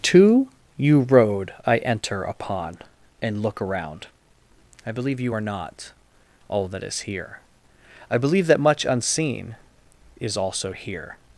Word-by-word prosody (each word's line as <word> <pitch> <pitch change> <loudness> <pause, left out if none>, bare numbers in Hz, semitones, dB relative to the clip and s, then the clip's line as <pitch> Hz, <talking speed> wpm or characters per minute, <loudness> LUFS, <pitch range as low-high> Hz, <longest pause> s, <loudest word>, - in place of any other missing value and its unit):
Two 215 +9 +8 0.3
You 145 0 +6
road 105 -8 +5 0.2
I 115 - +5
enter 115 -3 -3
upon - - -7 0.4
and 105 -1 -4
look 110 0 -4
around, 95 -6 -6 0.8
I 115 - -6
believe 125 +3 -4
you 125 -2 -3
are 110 - -3
not 100 -3 -8 0.6
all 100 -2 -3
that - - -9
is - - -4
here, - - -9 0.7
I - - +2
believe 170 +6 +2
that 155 -3 +6
much 150 0 +4
unseen 125 -2 -1 0.6
is 105 -2 -3
also 95 -1 -3
here. - - -11
115 Hz, 135 wpm, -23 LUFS, 105-140 Hz, 0.8 s, Two